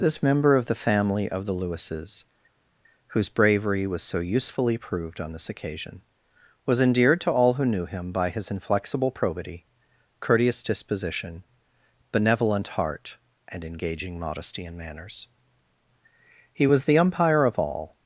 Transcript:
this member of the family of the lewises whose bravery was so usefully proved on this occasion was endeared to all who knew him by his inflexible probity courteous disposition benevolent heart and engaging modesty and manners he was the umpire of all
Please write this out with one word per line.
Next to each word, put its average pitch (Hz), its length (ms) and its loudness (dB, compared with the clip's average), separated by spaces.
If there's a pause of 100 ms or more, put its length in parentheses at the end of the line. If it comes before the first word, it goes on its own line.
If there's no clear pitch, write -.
this 170 220 0
member 143 320 6
of 123 100 2
the - 160 -2
family 104 480 2
of 98 160 -4
the 101 80 -2
lewises 85 720 -4 (840)
whose 107 200 0
bravery 104 600 2
was 90 160 -2
so - 160 -2
usefully 117 580 -2
proved 82 420 -8
on 80 120 -8
this - 180 -6
occasion 82 520 -10 (600)
was 123 160 2
endeared 127 420 6
to 170 100 0
all 123 220 4
who 135 120 -2
knew 98 200 0
him 90 260 -8
by 90 180 0
his 101 180 -6
inflexible 104 640 -2
probity 87 560 -6 (540)
courteous 120 420 2
disposition 95 800 -4 (680)
benevolent 107 640 2
heart 78 400 -4 (300)
and 85 160 -10
engaging 82 560 -6
modesty 80 440 -6
and 85 140 -12
manners 80 480 -12 (1300)
he 139 140 2
was 139 180 4
the 151 140 6
umpire 165 480 4
of 117 100 0
all 76 380 -4 (100)